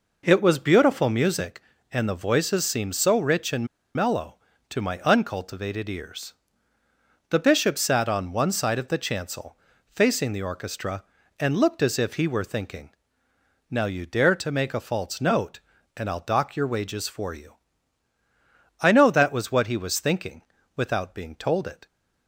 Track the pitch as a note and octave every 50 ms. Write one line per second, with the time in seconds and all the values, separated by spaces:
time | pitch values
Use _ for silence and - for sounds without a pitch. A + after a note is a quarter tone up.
0 | _ _ _ _ - E3 F3+ G3 G3+ F#3 D#3+ C3+ - C#3+ D#3+ - F#3 - - -
1 | D#3 A#2+ A2 A2+ C#3+ F#3+ - - F2+ F2 _ - _ _ _ _ _ _ - B2+
2 | A2+ G#2+ F#2+ F2 - G2 A2+ D3 E3 - G#3 F#3 E3+ - - A#2 G#2 F#2+ F2 -
3 | - F3+ G#3+ A#3 D#3 C3+ D#3+ F3 - - - B2 A#2 A#2+ _ _ _ _ _ D#3
4 | G3 B3 A#3 G#2 D#2+ D2+ - _ _ _ _ _ _ _ - C3 G#2 F#2 F2+ F2+
5 | - D3+ G3+ A#3+ - - G#2+ F#2 - - G2+ F2+ G#2 G2+ G2 G#2+ G#2+ G#2 G2 E2+
6 | D2 - - - - - _ _ _ _ _ _ _ _ _ _ _ _ _ _
7 | _ _ _ _ _ _ - E3 - C4+ D#4 - - G3+ D#3 - - - C#3 A#2+
8 | A#2 A2+ G#2 G2+ F#2+ F2+ F2 A2 C3+ F3+ F#3+ - - A2+ A2+ B2+ B2 - E3 D#3+
9 | - - A#2 F#2+ F2+ - - - F2+ - _ _ _ _ _ _ _ _ _ -
10 | G3+ B3+ A#3+ - D3 A#2+ G#2 G2 G2 F2+ F2+ - - G2 - - - G2 F#2+ G2
11 | _ _ _ _ _ _ _ - D3 C#3 C#3 F#3+ D4+ E4 E4 - D3+ B2 - -
12 | A#2+ A2 - - D#3+ E3 B2+ G#2+ F#2+ - - A2+ F#2+ - - E2 C#2+ - _ _
13 | _ _ _ _ _ _ _ _ _ _ _ _ _ _ B2 A#2+ G#2+ G2+ F#2+ F2+
14 | F2 E2 - A2+ C3 F3 F#3+ F#3 - D#3 C#3+ C3+ C3+ C3 - A#2+ - - A#2+ G#2+
15 | F#2 - - - B2+ E3+ A3+ E3 G2 - - - _ _ _ _ _ _ _ -
16 | A2+ G2+ F2 F2 - - A2 B2 C#3+ - - D3 C#3+ C3 A#2+ G#2+ G#2 F#2+ G#2 G#2
17 | - - - - G#2 F2+ E2 D2 D2 D#2 _ _ _ _ _ _ _ _ _ _
18 | _ _ _ _ _ _ _ _ _ _ _ _ _ _ _ _ - E3+ G#3 C4+
19 | C#4+ A#3+ D3 D#3 C#3+ C#3 - B2 A2 - C3 B2+ A2+ G#2+ A#2+ G#2+ F#2 F2+ - -
20 | - C#3+ F3 F#3 - E2+ C#2+ D#2+ _ _ _ _ _ _ _ - A#2+ - A2+ G2+
21 | F#2 F2 _ G2+ F2 D#2+ D#2+ _ - - D#3 G3 F3 - - _ - _ _ _
22 | _ _ _ _ _